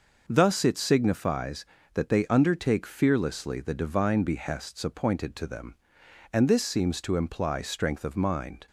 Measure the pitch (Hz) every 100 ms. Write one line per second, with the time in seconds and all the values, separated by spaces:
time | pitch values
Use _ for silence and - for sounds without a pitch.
0 | _ _ - 120 190 196 139 - - 139
1 | 113 92 95 71 64 76 - _ _ -
2 | 80 107 104 120 151 170 - 107 - -
3 | 139 135 78 - 71 64 69 69 80 95
4 | 101 107 87 71 - 73 - - 82 -
5 | 123 92 78 - 78 60 60 - _ _
6 | - - - 113 135 233 - - 90 82
7 | - 87 82 - 85 69 - - 78 73
8 | 76 78 95 80 64 - -